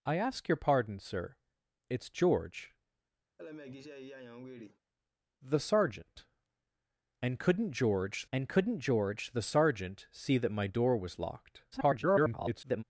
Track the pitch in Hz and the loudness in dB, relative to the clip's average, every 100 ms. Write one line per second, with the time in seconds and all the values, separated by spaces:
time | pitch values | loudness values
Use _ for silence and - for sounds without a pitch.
0 | - 160 240 - - 160 - 135 107 98 | 0 0 0 -4 0 2 4 4 2 -6
1 | - 95 87 - _ _ _ _ _ 123 | -6 -6 -6 -12 _ _ _ _ _ -6
2 | - - 185 104 85 - - _ _ _ | -6 2 4 4 0 -12 -16 _ _ _
3 | _ _ _ _ 165 156 139 135 147 139 | _ _ _ _ -16 -14 -14 -14 -14 -14
4 | 131 135 123 120 131 127 104 _ _ _ | -16 -16 -16 -16 -16 -16 -18 _ _ _
5 | _ _ _ _ 131 147 - 214 175 92 | _ _ _ _ -2 -2 2 2 2 -2
6 | - - _ _ _ _ _ _ _ _ | -16 -20 _ _ _ _ _ _ _ _
7 | _ _ 123 127 - 185 220 127 120 98 | _ _ -4 0 0 2 -2 0 2 2
8 | 98 - - 131 135 190 190 214 127 117 | -2 -6 -4 -4 2 2 2 -2 2 2
9 | 98 104 - 120 - 151 156 110 92 98 | 2 -4 -4 -4 0 4 4 2 -6 -10
10 | - - - 131 113 104 98 117 123 120 | -18 -10 0 2 2 0 -2 2 2 2
11 | 90 - 85 - _ - _ - 143 135 | -2 -6 -8 -8 _ -20 _ 0 2 2
12 | 165 196 151 110 - 113 131 117 | 4 4 4 0 -6 -6 -4 -4